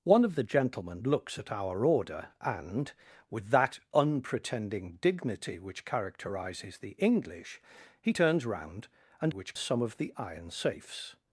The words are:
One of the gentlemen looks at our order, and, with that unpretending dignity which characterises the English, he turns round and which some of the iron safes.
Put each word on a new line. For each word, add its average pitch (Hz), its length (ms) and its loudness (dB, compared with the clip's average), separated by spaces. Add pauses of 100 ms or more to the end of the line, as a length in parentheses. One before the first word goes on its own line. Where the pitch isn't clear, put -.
One 226 220 8
of 196 80 -2
the 143 100 0
gentlemen 104 600 0
looks 139 340 0
at - 140 -10
our 98 340 -2
order, 90 440 0 (120)
and, 98 500 -4 (380)
with 104 200 -8
that 131 280 4 (160)
unpretending 117 1040 0
dignity 131 600 -2
which 95 260 -12
characterises 95 960 -6
the 101 180 -12
English, 147 640 0 (400)
he 226 100 2
turns 165 380 4
round 87 400 -6 (340)
and 160 140 2
which - 280 -8
some 120 240 0
of 117 140 -2
the - 220 -6
iron 85 340 -10
safes. - 640 -6 (180)